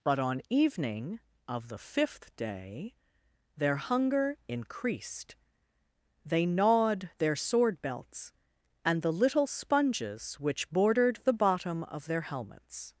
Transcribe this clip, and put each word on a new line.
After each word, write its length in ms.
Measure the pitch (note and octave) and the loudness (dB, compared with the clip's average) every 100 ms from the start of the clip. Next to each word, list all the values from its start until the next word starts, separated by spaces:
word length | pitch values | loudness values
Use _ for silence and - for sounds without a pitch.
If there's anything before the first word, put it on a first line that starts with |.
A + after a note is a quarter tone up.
But 160 | D3 C#3 | 2 2
on 220 | C3 C3 - | 2 -2 0
evening 680 | C4 D4+ - C3 G#2+ C3+ A3+ _ _ - | 2 2 2 -4 -4 -6 -10 _ _ -6
of 220 | A#2+ A#2 | -6 -6
the 80 | G#2+ | -14
fifth 580 | - - D4 - - | -4 0 0 -2 -20
day 600 | - A2 F#2+ F#2 A2 A3 _ _ _ _ _ _ | -6 -6 -6 -10 -10 -12 _ _ _ _ _ _
their 200 | - C#3+ | -2 0
hunger 640 | C#3+ - B3 C4 C#4 C#4 C#4+ - | 0 0 2 2 2 0 -4 -6
increased; 880 | A#2+ - - B3 F#3+ - - - - _ _ _ _ _ _ _ _ | -8 -6 -6 -4 -4 -8 -14 -16 -20 _ _ _ _ _ _ _ _
they 200 | D3+ E3 | -2 0
gnawed 680 | F3 F3 G#3 A3+ A3 G3+ F#3 _ | 2 2 4 4 2 -2 -8 _
their 180 | D#3 | 0
sword 460 | D3 - A#3+ A#3 F3 | 0 0 2 2 0
belts, 520 | C3+ B2+ - - - _ _ _ _ _ | -6 -8 -10 -16 -16 _ _ _ _ _
and 180 | E3 E3 | 0 2
the 120 | E3 | 0
little 320 | E3 B3+ D4+ | 2 2 4
sponges 920 | C#4+ - - C#4+ C#4+ A3+ G#2+ G#2+ - - | 0 -4 0 2 2 0 -6 -8 -12 -4
which 300 | C#3+ C#3 - | -4 -2 -2
bordered 480 | E3+ G#3 A3 B3 A3+ | 2 4 4 2 2
the 100 | - | -2
bottom 500 | A#3 G3+ F3+ F3+ E3 | 4 2 2 -2 -6
of 240 | - D3 D#3 | -6 -10 -4
their 140 | E3 | -4
helmets. 680 | D#3 C#3 G#2+ G#2 _ - - _ | -4 -8 -8 -14 _ -16 -16 _